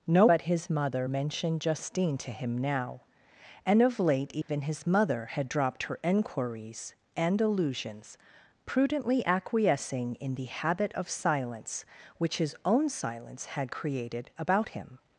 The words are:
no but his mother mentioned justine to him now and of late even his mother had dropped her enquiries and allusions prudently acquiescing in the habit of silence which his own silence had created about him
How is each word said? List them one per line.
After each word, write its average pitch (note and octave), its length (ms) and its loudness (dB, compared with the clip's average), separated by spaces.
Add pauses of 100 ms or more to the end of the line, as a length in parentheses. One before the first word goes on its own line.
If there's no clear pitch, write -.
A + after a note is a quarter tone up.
no F3 180 8
but E3+ 180 6
his E3+ 280 0
mother C3+ 380 0
mentioned D3 540 -2
justine D#3+ 580 0
to - 120 -8
him A#2+ 260 -4
now B2+ 460 -2 (640)
and G#3 160 6
of B3 180 4
late C#3+ 340 2
even D3 280 -2
his D3 240 -4
mother E3+ 460 2
had C#3 160 -2
dropped C3 360 -2
her - 200 -6
enquiries B2 880 -2 (220)
and F3 240 0
allusions D3 760 -2 (500)
prudently C4 600 2
acquiescing E3 960 0
in C3+ 160 -4
the C3 80 -6
habit F3 480 -2
of - 180 -6
silence B2+ 720 -4 (340)
which E3 200 -2
his D#3 160 0 (100)
own C4 240 4
silence A#2+ 580 -8
had C3+ 260 -4
created B2 680 -4
about F#3+ 320 0
him A#2+ 300 -10 (180)